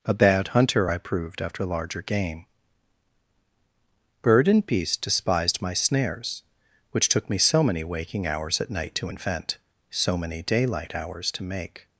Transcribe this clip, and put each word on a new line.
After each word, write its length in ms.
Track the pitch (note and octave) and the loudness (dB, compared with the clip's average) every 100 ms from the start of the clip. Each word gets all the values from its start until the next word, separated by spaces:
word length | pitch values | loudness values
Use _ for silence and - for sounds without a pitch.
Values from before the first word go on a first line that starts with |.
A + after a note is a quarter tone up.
A 80 | - | 0
bad 360 | G#2 G2+ F#2+ F#2+ | 6 6 6 2
hunter 400 | B2 B2+ A2+ F2+ | 2 4 2 0
I 100 | F2 | -2
proved 440 | - F#2 E2 - | -2 -4 -4 -6
after 240 | F2+ - F#2+ | -8 -6 -4
larger 360 | E2+ E2+ - | -4 -4 -8
game. 440 | - G#2 F2+ D#2+ - _ _ _ _ _ _ _ _ _ _ _ _ _ _ _ _ _ | -4 -2 -2 -6 -14 _ _ _ _ _ _ _ _ _ _ _ _ _ _ _ _ _
Bird 260 | A#2+ A2+ D#3+ | 4 6 6
and 180 | G#3+ - | 4 2
beast 360 | G#2 D#2+ - | -2 -2 -4
despised 600 | - - - F2 E2+ - | -2 -2 2 2 2 -2
my 120 | F#2 | -4
snares, 720 | F2+ - C3+ A#2 G#2+ - - _ _ _ _ _ | 0 0 2 0 -4 -8 -10 _ _ _ _ _
which 180 | A#2+ - | -2 0
took 200 | A2+ - | 0 0
me 80 | G2+ | 2
so 240 | - D#3+ | 4 4
many 220 | C#3+ E2+ | 2 -2
waking 420 | D#2+ E2 E2 G#2 E2+ | -4 -6 -6 -4 -4
hours 360 | D2+ D#2 - | -4 -4 -4
at 80 | - | -4
night 260 | F#2 D#2+ - | -6 -6 -6
to 140 | F2 | -8
invent, 520 | - G2+ E2 - - _ _ _ | -6 -6 -4 -6 -12 _ _ _
so 280 | - - F2+ | -2 0 0
many 240 | E2 D#2+ | -4 -6
daylight 520 | E2+ A#2 B2+ E2+ D#2+ | -2 0 0 -4 -6
hours 380 | E2 D#2+ E2+ F2 | -8 -8 -6 -8
to 120 | - | -6
make. 440 | F#2 F#2+ E2 - _ | -8 -8 -8 -14 _